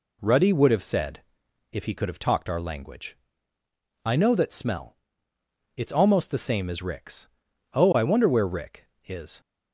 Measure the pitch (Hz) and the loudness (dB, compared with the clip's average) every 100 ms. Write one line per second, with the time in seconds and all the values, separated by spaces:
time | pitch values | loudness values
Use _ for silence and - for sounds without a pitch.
0 | _ _ 104 131 196 170 139 107 - 98 | _ _ 2 4 4 4 4 4 0 -2
1 | 73 73 _ _ _ _ _ 107 - 101 | -4 -10 _ _ _ _ _ -8 -6 -6
2 | 101 85 - 110 - 85 85 76 67 67 | -6 -4 -2 -2 -2 -6 -6 -8 -12 -16
3 | - _ _ _ _ _ _ _ _ _ | -18 _ _ _ _ _ _ _ _ _
4 | 113 127 220 220 156 - 120 85 60 _ | -2 2 2 2 0 -2 -4 -6 -10 _
5 | _ _ _ _ _ _ _ - 117 147 | _ _ _ _ _ _ _ -10 -4 2
6 | 208 196 - 135 - 110 90 85 90 76 | 4 2 0 -2 0 -2 -2 -6 -6 -8
7 | - - - _ _ _ _ - 185 131 | -12 -14 -16 _ _ _ _ 2 4 4
8 | 120 226 220 120 95 87 71 - _ _ | 2 2 4 2 0 -4 -10 -18 _ _
9 | - 90 76 - _ _ _ | -12 -10 -10 -14 _ _ _